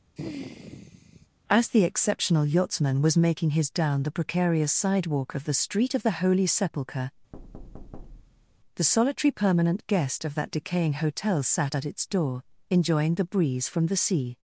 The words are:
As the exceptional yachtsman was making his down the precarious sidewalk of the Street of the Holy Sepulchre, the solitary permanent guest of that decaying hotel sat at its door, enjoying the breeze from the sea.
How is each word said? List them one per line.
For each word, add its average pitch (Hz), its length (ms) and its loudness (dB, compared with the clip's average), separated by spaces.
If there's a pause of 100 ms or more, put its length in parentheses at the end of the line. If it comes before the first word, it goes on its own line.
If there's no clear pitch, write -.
(1500)
As 226 200 4
the 214 160 6
exceptional - 600 0
yachtsman 147 580 2
was 156 140 2
making 165 340 2
his 151 200 0
down 147 320 0
the 143 80 -2
precarious 165 640 0
sidewalk 170 640 0
of 143 80 -6
the 147 100 -2
Street - 400 -2
of 240 80 -2
the 233 80 2
Holy 185 380 2
Sepulchre, 135 640 -2 (1600)
the - 80 -2
solitary 262 480 2
permanent 175 560 2
guest 160 380 -2
of 147 100 -6
that - 160 -4
decaying 160 440 0
hotel 156 480 0
sat 143 340 -2
at 139 100 -2
its - 220 -6
door, 135 360 -2 (280)
enjoying 165 460 2
the 175 120 0
breeze 135 400 0
from 165 200 0
the 190 100 -2
sea. 127 400 -2 (200)